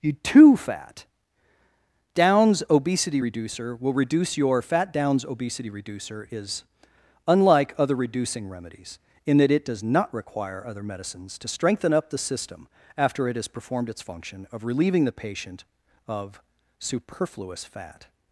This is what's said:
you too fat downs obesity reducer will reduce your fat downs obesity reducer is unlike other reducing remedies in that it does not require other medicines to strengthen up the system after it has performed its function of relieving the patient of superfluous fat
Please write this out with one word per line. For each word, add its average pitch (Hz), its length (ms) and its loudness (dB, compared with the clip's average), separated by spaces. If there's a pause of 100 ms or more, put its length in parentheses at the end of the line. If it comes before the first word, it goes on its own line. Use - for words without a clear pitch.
you 151 100 0
too 277 440 8
fat - 480 -12 (1080)
downs 196 560 4
obesity 151 500 2
reducer 117 600 -4
will 127 180 -2
reduce 147 420 0
your 131 260 2
fat 175 300 -2
downs 143 320 0
obesity 120 460 -8
reducer 104 600 -12
is 101 340 -10 (600)
unlike 170 520 4
other 139 180 0
reducing 120 540 -6
remedies 90 500 -18 (260)
in 143 120 4
that 143 120 6
it 147 140 2
does 110 180 -8
not 127 300 0
require 101 560 -10
other 101 160 -12
medicines 92 540 -14
to - 100 -14
strengthen 170 460 0
up 156 160 0
the 139 80 -6
system - 500 -10 (300)
after 139 320 0
it 117 80 -6
has 107 100 -8
performed 120 400 -6
its 110 140 -12
function 95 520 -14
of 110 120 -12
relieving 156 420 2
the 120 60 0
patient 98 520 -14 (440)
of 101 340 -10 (380)
superfluous - 840 -8
fat - 440 -18 (240)